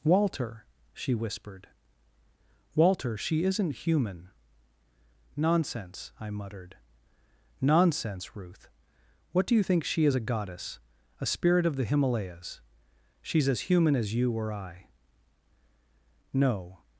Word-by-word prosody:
"Walter," 155 - +2 0.3
she 130 - -2
whispered, 105 -4 -6 1.1
"Walter 160 - +4
she 155 +10 0
isn't 190 -2 +1
human!" 120 - -2 1.1
"Nonsense," 150 - -1
I 110 - -7
muttered. 100 -3 -9 0.9
"Nonsense, 145 - +2
Ruth. 95 -2 -14 0.6
What 185 +1 +2
do - - +1
you 215 - +5
think 180 -4 +2
she 160 +1 +1
is 145 -3 +4
a - - +2
goddess, 105 - -5 0.4
a - - -4
spirit 175 0 +3
of 160 -5 +1
the 130 -3 -1
Himalayas? 110 -11 -1 0.6
She's 150 -4 +1
as 130 - +1
human 170 -5 +4
as 110 -3 -1
you 120 +1 +2
or 110 -1 -3
I." 95 -3 -10 1.5
"No." 105 -10 0
125 Hz, 115 wpm, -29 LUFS, 100-160 Hz, 1.5 s, you